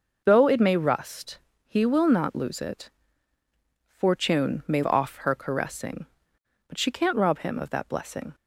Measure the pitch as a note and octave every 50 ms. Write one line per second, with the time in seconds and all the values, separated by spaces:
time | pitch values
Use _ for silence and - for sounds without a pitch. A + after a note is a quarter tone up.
0 | _ _ _ _ _ G3 G3+ A#3 C4+ C#4+ C4+ A#3+ G#3+ F#3+ F#3 F3 D#3 C#3+ B2+ -
1 | - - - - - - - - _ _ _ _ _ _ _ G#3+ A3 A#3+ C4+ D#4
2 | E4+ E4 B3 F3 D#3+ - - - C3 - - - - E2 - _ - - _ _
3 | _ _ _ _ _ _ _ _ _ _ _ _ _ _ _ _ _ _ _ _
4 | - F#3 - - - - E3+ D3 C3+ C3 B2+ D3+ - - D3+ C#3+ C#3+ - - C#3
5 | C#3 - - - - C#3 C3+ - - - C3+ C3+ - D3 - - - - - -
6 | - _ _ _ _ _ _ _ _ _ _ _ _ _ - - - B3+ - -
7 | E4 F#4 F4 A#3 G3 F#3 G3+ - - - - - D2 - - - - _ - C#2+
8 | - - - - - - D3+ _ _